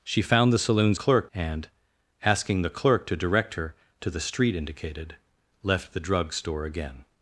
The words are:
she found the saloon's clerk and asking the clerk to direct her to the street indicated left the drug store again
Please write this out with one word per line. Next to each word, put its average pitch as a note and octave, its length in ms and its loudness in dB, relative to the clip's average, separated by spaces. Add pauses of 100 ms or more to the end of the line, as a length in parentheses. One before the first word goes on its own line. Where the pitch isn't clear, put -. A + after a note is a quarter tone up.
she - 180 0
found A#2+ 300 4
the A2+ 80 2
saloon's G#2+ 400 2
clerk A#2+ 380 2
and D#2+ 360 -6 (540)
asking G2+ 400 2
the E2+ 80 -2
clerk B2+ 360 2
to F2+ 100 -2
direct F#2 380 0
her D#2+ 200 -8 (260)
to - 80 -4
the F2 120 -6
street A#2+ 340 -2
indicated D#2 640 -10 (440)
left F#2+ 320 0
the F2 80 -6
drug F2 320 -2
store D#2 320 -6
again D2 400 -10 (160)